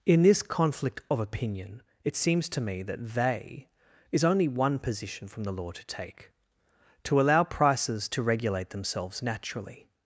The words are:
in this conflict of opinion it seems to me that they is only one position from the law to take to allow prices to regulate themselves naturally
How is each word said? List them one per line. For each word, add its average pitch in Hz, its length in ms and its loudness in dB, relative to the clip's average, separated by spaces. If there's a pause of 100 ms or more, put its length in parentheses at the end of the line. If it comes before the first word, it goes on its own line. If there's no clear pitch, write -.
in 165 180 6
this 202 180 8
conflict - 600 -2 (100)
of 135 80 0
opinion 104 640 -6 (200)
it - 120 -2
seems 165 340 0
to - 120 -2
me 95 220 -2
that 110 300 -8
they 123 560 -2 (420)
is 147 120 2
only 180 240 4
one 131 320 2
position 101 480 -6
from 110 160 -8
the 98 80 -2
law 90 200 -6
to - 140 -16
take - 460 -12 (720)
to 139 160 2
allow 151 240 6
prices 131 680 0
to - 120 -4
regulate 113 480 0
themselves 95 520 -6
naturally 113 640 -8 (180)